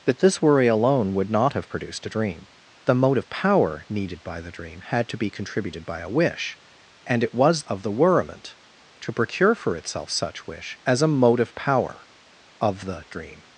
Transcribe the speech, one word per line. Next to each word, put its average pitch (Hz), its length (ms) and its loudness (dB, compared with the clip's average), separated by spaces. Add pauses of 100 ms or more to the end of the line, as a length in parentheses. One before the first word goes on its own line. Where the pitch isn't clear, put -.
But 147 140 2
this 190 220 4
worry 143 260 6
alone 113 460 4
would 95 160 0
not 110 240 2
have - 160 -6
produced - 360 -8
a 104 40 -8
dream; 104 380 -4 (380)
the 127 100 4
motive 131 340 2
power 107 580 0
needed 98 360 -6
by 85 180 -10
the 85 100 -12
dream 85 300 -14
had 120 280 -2
to - 80 -8
be 110 120 -2
contributed 92 560 -8
by 82 140 -8
a 85 100 -10
wish, - 500 -2 (460)
and 120 180 2
it 113 100 -2
was 147 340 4
of 98 180 -6
the 107 80 -2
worriment 123 640 0 (460)
to - 120 -8
procure 190 420 2
for 98 200 -4
itself 78 340 -10
such - 380 -6
wish 82 380 -14
as 127 160 2
a 156 60 4
motive 120 480 4
power - 540 -2 (500)
of 95 260 -2
the 87 240 -10
dream. 80 360 -14 (140)